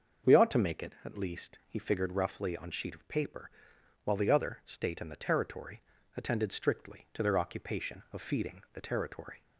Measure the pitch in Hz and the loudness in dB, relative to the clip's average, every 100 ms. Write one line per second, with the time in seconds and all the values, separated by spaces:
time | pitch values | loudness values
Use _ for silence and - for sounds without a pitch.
0 | _ _ - 151 226 127 92 80 85 - | _ _ 8 8 8 4 2 -2 -10 -10
1 | - 101 95 85 - - _ 107 - 95 | -12 -6 -4 -4 -10 -14 _ -8 0 0
2 | 92 92 95 - 95 82 87 - 90 - | 2 0 -2 0 -4 -4 -6 -6 -8 -10
3 | _ 151 147 - - - - - _ _ | _ -4 -4 -8 -16 -20 -20 -20 _ _
4 | - 101 104 143 80 - - - 90 85 | -2 2 4 4 2 -8 -14 -4 -4 -4
5 | 80 78 - 156 - - 71 113 _ _ | -8 -6 0 0 0 -6 -12 -16 _ _
6 | _ - - 113 104 - - 123 - - | _ -8 -2 0 0 0 0 0 -8 -18
7 | - - 104 95 87 - - 101 - 101 | -14 0 2 4 2 -6 -4 -4 -4 -10
8 | - 101 - 131 90 92 - - - 120 | -12 -12 -2 -2 -2 -8 -16 -14 -4 -2
9 | 82 - - - _ | -2 -8 -12 -14 _